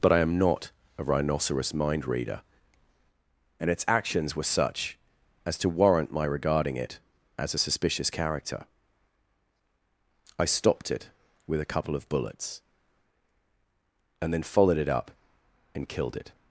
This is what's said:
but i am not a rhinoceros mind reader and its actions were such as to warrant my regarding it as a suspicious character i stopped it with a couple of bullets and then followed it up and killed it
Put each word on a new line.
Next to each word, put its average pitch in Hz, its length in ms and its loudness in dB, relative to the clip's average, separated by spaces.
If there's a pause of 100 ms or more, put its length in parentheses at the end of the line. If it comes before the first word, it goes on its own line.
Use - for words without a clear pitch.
but 90 100 6
i 85 80 6
am 85 200 2
not 92 320 2 (260)
a - 60 -8
rhinoceros 71 720 0
mind 76 300 0
reader 60 360 -4 (1160)
and 80 100 0
its 85 180 -2
actions 92 480 0
were - 220 -2
such - 400 -2 (480)
as 82 140 -4
to 98 100 2
warrant 85 420 4
my 76 140 0
regarding 73 540 0
it 62 240 -8 (360)
as 71 160 -4
a 73 60 -4
suspicious - 540 -2
character 78 560 -4 (1700)
i 85 80 2
stopped - 460 2
it - 180 -6 (380)
with 78 120 -2
a 78 60 -4
couple 76 300 -4
of 69 140 -8
bullets - 520 -6 (1600)
and 82 100 -2
then 82 120 -2
followed 95 340 4
it 73 120 0
up 64 200 -2 (640)
and 69 160 -8
killed 64 260 -4
it - 160 -12 (200)